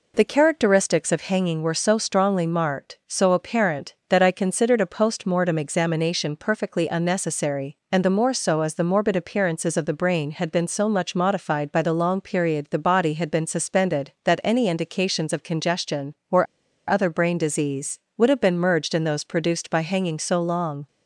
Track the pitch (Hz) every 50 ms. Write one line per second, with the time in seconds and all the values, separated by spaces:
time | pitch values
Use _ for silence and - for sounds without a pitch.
0 | _ _ _ - 220 - - 277 302 320 302 _ - 202 196 196 - - 185 160
1 | - - 170 160 - - 190 185 185 175 165 160 156 165 160 - - 220 214 220
2 | - - - 190 190 202 196 185 165 165 170 170 165 151 139 135 _ _ - _
3 | _ _ - - 202 185 180 175 - - - 233 214 180 151 139 - - _ _
4 | _ _ 190 185 185 185 185 - 202 185 - - 233 233 247 226 190 - - -
5 | 214 226 - - - 185 180 180 180 175 160 156 147 151 - 175 165 165 165 160
6 | 160 165 175 - - 151 151 - - - 214 - 214 - - 190 170 - - 170
7 | 170 175 180 190 - 170 - - - 147 143 139 135 139 - _ _ _ - 185
8 | 175 185 190 202 233 262 254 - - 196 160 156 156 156 - - 170 175 185 208
9 | 208 220 190 180 - - - 208 196 175 165 - - 170 - 175 151 180 160 -
10 | 180 180 180 165 147 147 151 - 185 160 - 175 170 170 - - 208 220 214 190
11 | 175 - - 180 180 190 202 175 - - 156 147 147 143 - 170 156 165 160 165
12 | 170 175 185 190 _ - - 185 170 165 156 147 147 _ - 156 151 180 180 185
13 | 165 156 156 156 175 151 - 160 160 - - 170 - - - 190 190 185 160 143
14 | 139 - _ _ _ 175 170 165 - - 226 254 247 190 165 165 165 _ - -
15 | 185 190 - - 160 151 170 151 _ - 170 160 - 170 170 175 - - 156 143
16 | 139 139 - _ _ _ 185 180 - _ _ _ _ _ _ _ _ - 196 196
17 | 202 175 160 - 170 170 175 170 160 151 - - 147 143 139 135 143 - - _
18 | _ _ _ - 226 240 285 240 - 190 175 175 175 185 175 160 147 - - 165
19 | 160 160 147 147 - _ - 170 160 175 170 170 - - - 160 160 160 196 190
20 | 190 175 156 151 - - 185 175 170 170 170 175 175 160 143 143 147 _ _ _
21 | _